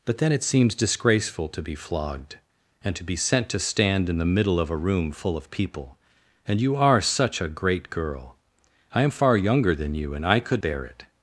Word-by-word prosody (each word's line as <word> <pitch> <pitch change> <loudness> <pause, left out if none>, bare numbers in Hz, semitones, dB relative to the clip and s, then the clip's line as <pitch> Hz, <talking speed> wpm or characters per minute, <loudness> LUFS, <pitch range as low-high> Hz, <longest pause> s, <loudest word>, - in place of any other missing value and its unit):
"But 120 -2 -2
then 155 +3 +2
it 140 -3 +1
seems 125 -5 +4
disgraceful 110 -4 +1
to - - -8
be 80 - -8
flogged, 75 -3 -7 0.5
and 100 -3 -3
to 90 - -9
be 90 +1 -5
sent 115 +7 +1
to 100 - -2
stand 95 -3 +1
in 85 - -1
the 85 - -2
middle 95 0 +2
of 85 0 -2
a - - -1
room 85 -1 -1
full 80 +3 -4
of 75 - -14
people; 75 -9 -7 0.5
and 105 0 0
you 135 +3 +1
are 140 -5 +5
such - - +1
a - - -3
great 90 +3 -2
girl: 70 -6 -7 0.6
I 125 - +3
am 145 - +3
far 130 -4 +4
younger 105 - +3
than 75 0 -5
you, 75 -1 -6
and 75 +3 -7
I 100 +5 +5
could 125 +1 -3
bear 70 -4 -3
it." - - -18
90 Hz, 220 wpm, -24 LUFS, 80-115 Hz, 0.6 s, are